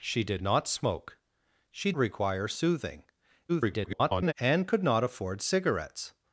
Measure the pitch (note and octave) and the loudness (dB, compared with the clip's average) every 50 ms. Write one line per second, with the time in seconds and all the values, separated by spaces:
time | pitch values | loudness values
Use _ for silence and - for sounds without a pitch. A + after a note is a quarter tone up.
0 | - - - B2 G#2+ G2 G2+ F2+ F#2+ G2 G#2+ C#3+ - - - - - A#2 F2 E2+ | -6 -2 0 0 0 0 -2 0 2 4 4 4 2 0 -4 0 0 0 -2 -2
1 | - - - _ _ _ _ _ _ _ _ _ _ _ _ - - G3+ F3+ C#3 | -6 -14 -20 _ _ _ _ _ _ _ _ _ _ _ _ -4 -4 -2 2 2
2 | B2+ G#2 - - G2+ G2 F#2+ F#2+ G2+ G#2+ - - D#3+ E3+ F3 D3 - E2 C#2 D#2 | 0 0 2 0 0 0 0 0 -2 -4 -2 0 0 0 0 0 -4 -8 -8 -10
3 | - _ _ _ _ _ _ _ _ - E3+ E3 A#2+ G#2 F2+ G#2+ G2 - - - | -18 _ _ _ _ _ _ _ _ -2 0 2 2 0 0 -2 -2 -2 0 0
4 | B2+ D#3 G2 F#2 F3+ E3+ D3+ - B2 B2+ D3 F3+ F#3+ F#3+ - G#3 F#3 D3 A#2 A2+ | 2 2 2 2 2 0 0 2 2 2 4 2 2 0 0 2 2 4 4 4
5 | A#2+ A#2+ - - G2 F#2 F#2+ G2+ - - F#3 F#3+ F#3 F3 A2 E2+ D2+ - _ - | 2 0 -2 -4 -6 -4 -4 -4 -2 0 0 2 2 2 0 0 -4 -8 _ -14
6 | - - _ _ _ _ | -14 -14 _ _ _ _